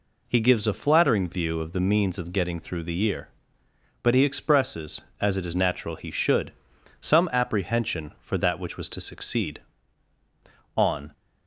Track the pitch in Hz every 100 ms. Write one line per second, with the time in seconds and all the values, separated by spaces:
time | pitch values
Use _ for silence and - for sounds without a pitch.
0 | _ _ _ 123 113 117 104 95 143 156
1 | - 107 90 90 82 82 80 90 95 104
2 | 98 90 87 92 90 85 - 87 82 85
3 | 107 76 - _ _ _ _ _ _ _
4 | 120 127 139 - - 147 123 85 78 -
5 | - _ 104 95 87 87 92 90 85 80
6 | 82 - - 123 78 - _ _ - _
7 | - 156 180 123 123 107 90 120 110 82
8 | 76 - - 92 90 87 90 - 92 -
9 | - - - 120 82 73 _ _ _ _
10 | _ _ _ _ _ _ _ - 98 73
11 | 73 _ _ _